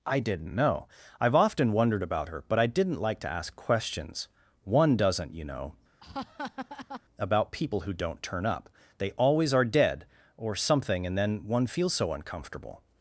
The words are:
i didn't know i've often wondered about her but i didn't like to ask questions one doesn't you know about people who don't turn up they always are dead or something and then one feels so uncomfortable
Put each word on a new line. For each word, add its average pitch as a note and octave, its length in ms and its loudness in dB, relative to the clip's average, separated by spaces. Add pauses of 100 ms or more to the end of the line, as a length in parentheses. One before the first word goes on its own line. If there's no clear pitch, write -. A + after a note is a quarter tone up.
i C#3 140 0
didn't E2+ 360 -2
know A#2 320 2 (320)
i've A#2+ 160 4
often D#3 380 4
wondered A2 280 4
about E2+ 280 -2
her D#2+ 180 -8
but A2 100 2
i A#2 80 6
didn't D#3 340 0
like G#2+ 220 -2
to C#2+ 100 -4
ask E2+ 240 -6
questions - 760 -2 (340)
one C3+ 340 4
doesn't F#2 380 2
you E2 100 -8
know C#2 300 -8 (1400)
about G#2 340 0
people G#2+ 300 -4
who F#2 120 -6
don't E2+ 280 -6
turn F#2 240 -6
up F2+ 240 -4 (280)
they G2 140 -4
always C#3+ 420 2
are B2+ 100 4
dead G#2 420 2 (300)
or G#2+ 200 -6
something G2 500 0
and F2+ 100 -2
then G#2 300 -2
one A#2+ 220 0
feels F3 260 -2
so F2 180 -2
uncomfortable C#2 720 -12 (180)